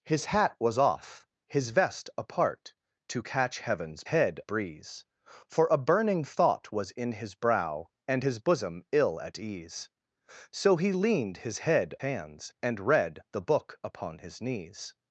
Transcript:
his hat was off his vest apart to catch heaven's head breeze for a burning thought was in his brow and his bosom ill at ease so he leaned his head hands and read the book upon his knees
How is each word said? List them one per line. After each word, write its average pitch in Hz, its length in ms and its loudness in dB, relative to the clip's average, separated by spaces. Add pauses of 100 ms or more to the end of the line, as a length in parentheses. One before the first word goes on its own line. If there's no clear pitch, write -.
his 151 220 0
hat 202 320 2
was 113 220 2
off - 480 0 (180)
his 131 240 -2
vest 151 480 0
apart - 560 -2 (360)
to 123 120 -4
catch 127 380 -2
heaven's 82 460 -4
head 117 400 2
breeze 98 600 -8 (180)
for - 480 0
a 160 60 6
burning 175 480 2
thought - 480 2
was 101 180 -4
in 120 220 -4
his 104 200 -8
brow 85 540 0 (180)
and 131 180 0
his 131 160 0
bosom 98 520 0
ill 110 300 2
at - 160 -10
ease 92 540 -10 (600)
so 196 260 4
he 190 160 2
leaned 180 520 2
his 110 140 -6
head 123 400 2
hands 82 600 -8
and 120 200 -2
read 98 400 2 (100)
the 107 100 -4
book - 440 -2
upon 87 340 -10
his 87 220 -16
knees 110 540 -10 (160)